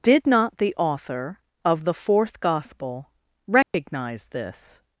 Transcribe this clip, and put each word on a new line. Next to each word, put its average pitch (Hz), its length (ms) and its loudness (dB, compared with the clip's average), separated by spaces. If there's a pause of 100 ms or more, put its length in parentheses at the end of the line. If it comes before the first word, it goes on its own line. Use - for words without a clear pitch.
Did 277 220 6
not 233 320 2
the 208 200 -2
author 147 640 -6 (220)
of 165 220 0
the 175 80 0
Fourth 214 460 0
Gospel 143 720 -6 (360)
recognize 139 800 -2
this? - 520 -10 (200)